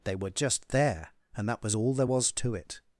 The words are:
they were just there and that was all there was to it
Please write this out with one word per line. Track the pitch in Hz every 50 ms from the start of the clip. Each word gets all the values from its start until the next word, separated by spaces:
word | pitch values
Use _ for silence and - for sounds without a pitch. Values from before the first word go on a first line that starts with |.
| _
they | 104 95
were | 95 98 95
just | 95 - 147 127 - - - -
there | - 131 147 139 98 80 82 - _ _ _ _ -
and | - 104 110
that | 120 - -
was | 107 104
all | 107 110 131 135
there | 131 131
was | 123 131 127 123 -
to | - - - 123 113
it | 90 78 - - - _ _ _